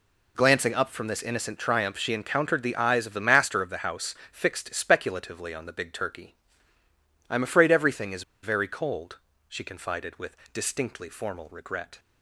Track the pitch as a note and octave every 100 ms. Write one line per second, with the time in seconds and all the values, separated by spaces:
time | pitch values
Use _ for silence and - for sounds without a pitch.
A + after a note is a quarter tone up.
0 | _ _ _ - C3 C3+ A#2+ A2+ C3+ -
1 | G#2+ G#2 - A#2 - G#2 - A#2 G2+ G2+
2 | - A2+ G#2 C#3 D3 D3+ B2 A#2 A#2 B2
3 | A2 G2+ A2 C3+ - G2+ F#2 F#2 F#2 E2+
4 | - - - - F3+ - - - - E3+
5 | A#2 F2+ - E2+ E2+ D#2+ E2 E2+ E2+ -
6 | F#2 - F2 _ _ _ _ _ _ _
7 | _ _ _ A#2+ B2+ F3 E3 E3 D3+ -
8 | G#2 F#2 - _ - G#2 G2+ - D3+ F2+
9 | E2+ - _ _ _ - - F#2 - F2
10 | F2 - F2+ - - - - - B2 -
11 | E2+ - G#2+ F2 D#2 E2+ - F#2 E2+ -
12 | _ _